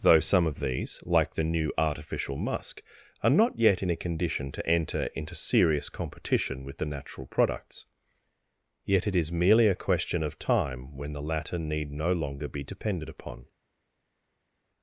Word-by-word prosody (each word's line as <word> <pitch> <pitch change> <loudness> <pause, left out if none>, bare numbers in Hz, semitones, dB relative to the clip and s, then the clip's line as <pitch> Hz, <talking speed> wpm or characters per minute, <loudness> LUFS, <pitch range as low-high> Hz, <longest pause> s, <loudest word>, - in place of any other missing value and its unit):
Though 80 - +8
some 85 +2 +4
of 75 - -4
these, 65 -1 -3
like - - +2
the 80 - 0
new 80 -1 0
artificial 75 -2 -1
musk, - - -3 0.4
are - - +4
not 225 - +4
yet 100 -5 +5
in 90 - +1
a - - +1
condition 80 -5 -2
to - - -6
enter 85 -1 +1
into 80 +2 -6
serious 80 -1 +4
competition 65 0 -2
with 70 0 -10
the - - -1
natural 70 -3 -7
products, - - -1 1.0
yet 95 -2 +2
it 105 -3 -1
is 85 -2 +2
merely 100 +7 +5
a 95 -3 0
question 90 -2 +1
of 75 - -5
time 65 +1 -1
when 70 +2 -6
the 75 - -6
latter 80 +3 -3
need 75 -2 -3
no 80 +5 0
longer 75 -3 -3
be 70 -1 -6
depended 85 +3 -4
upon. - - -11
80 Hz, 165 wpm, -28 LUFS, 70-85 Hz, 1.0 s, Though